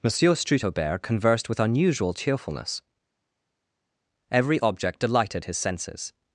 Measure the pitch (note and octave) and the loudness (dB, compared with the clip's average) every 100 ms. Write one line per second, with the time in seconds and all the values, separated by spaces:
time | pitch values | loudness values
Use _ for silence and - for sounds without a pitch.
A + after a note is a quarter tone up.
0 | A#2+ - F3 E3 - C#3 G2+ E2 D#2 F#2 | 0 4 4 4 0 0 0 -2 -2 -2
1 | - A2+ A2+ A2+ - A2+ A2 A#2+ F3+ C#3 | -2 2 4 2 0 0 2 2 2 2
2 | F2+ F2 - C3+ - C#2 - - _ _ | -2 -2 -2 -2 -4 -8 -8 -10 _ _
3 | _ _ _ _ _ _ _ _ _ _ | _ _ _ _ _ _ _ _ _ _
4 | _ _ _ B2 C3 D#3 A2+ F#2+ F#2 - | _ _ _ 0 2 2 2 0 -4 -2
5 | A#2 A#2+ G#2+ F2+ F2+ F2 G2+ F2+ - E2 | 0 2 0 -4 -6 -4 -4 -4 -8 -12
6 | - _ _ | -14 _ _